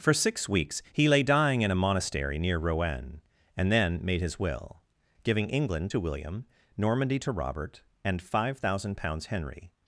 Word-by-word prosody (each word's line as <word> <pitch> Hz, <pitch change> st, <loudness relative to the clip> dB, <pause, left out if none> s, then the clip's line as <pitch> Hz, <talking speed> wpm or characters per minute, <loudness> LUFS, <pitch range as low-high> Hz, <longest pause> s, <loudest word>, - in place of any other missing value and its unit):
For 155 Hz, 0 st, +5 dB
six 220 Hz, -, +2 dB
weeks 90 Hz, -8 st, 0 dB
he 150 Hz, 0 st, +5 dB
lay 145 Hz, -1 st, +7 dB
dying 140 Hz, -2 st, +4 dB
in 105 Hz, -, +3 dB
a 95 Hz, -, +2 dB
monastery 90 Hz, -7 st, 0 dB
near 90 Hz, +1 st, +1 dB
Rouen, 80 Hz, -6 st, -3 dB, 0.3 s
and 95 Hz, +2 st, +1 dB
then 95 Hz, -7 st, +4 dB
made 90 Hz, -1 st, 0 dB
his 85 Hz, -3 st, -4 dB
will, -, -, -5 dB, 0.4 s
giving 110 Hz, -2 st, +1 dB
England 105 Hz, -, -1 dB
to -, -, -1 dB
William, 80 Hz, -, -6 dB, 0.3 s
Normandy 130 Hz, +6 st, +1 dB
to -, -, -3 dB
Robert, 65 Hz, +1 st, -6 dB, 0.2 s
and 90 Hz, -3 st, -1 dB
five 110 Hz, +8 st, -1 dB
thousand 100 Hz, -1 st, -2 dB
pounds 80 Hz, -1 st, -5 dB
Henry. 90 Hz, -, -8 dB
95 Hz, 170 wpm, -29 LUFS, 85-120 Hz, 0.4 s, lay